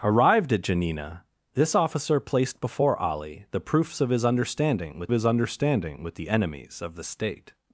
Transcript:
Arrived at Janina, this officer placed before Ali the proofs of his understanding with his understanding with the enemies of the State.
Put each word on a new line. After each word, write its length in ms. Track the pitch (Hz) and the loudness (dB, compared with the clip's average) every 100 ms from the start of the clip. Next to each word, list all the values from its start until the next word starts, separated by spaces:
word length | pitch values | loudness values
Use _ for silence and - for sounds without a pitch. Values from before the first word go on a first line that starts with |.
Arrived 480 | 107 110 143 226 151 | 4 6 6 4 2
at 100 | 107 | -2
Janina, 600 | - 87 85 78 73 87 _ _ _ | 0 0 0 -4 -8 -12 _ _ _
this 220 | - 160 | 0 2
officer 440 | 202 165 151 - 147 | 2 2 -2 0 -2
placed 400 | - 131 131 - | 2 0 0 -4
before 380 | - - 139 - | -8 0 0 2
Ali 480 | 87 76 76 76 - | -2 -4 -8 -12 -6
the 80 | 95 | -6
proofs 420 | - 156 165 - | 0 0 0 -2
of 80 | 127 | 0
his 160 | 123 | 2
understanding 720 | 120 123 123 - 151 107 82 73 | 2 2 -2 0 0 0 -4 -8
with 140 | 87 | -2
his 160 | 120 113 | 2 2
understanding 760 | 117 117 - 147 127 80 67 | 2 0 0 0 0 -2 -8
with 140 | 85 | -10
the 140 | - 78 | -8 0
enemies 520 | 110 90 71 62 - | 0 0 -4 -14 -12
of 140 | 87 | -10
the 80 | 85 | -10
State. 500 | 78 - 110 71 - _ _ | -12 -6 -6 -6 -16 _ _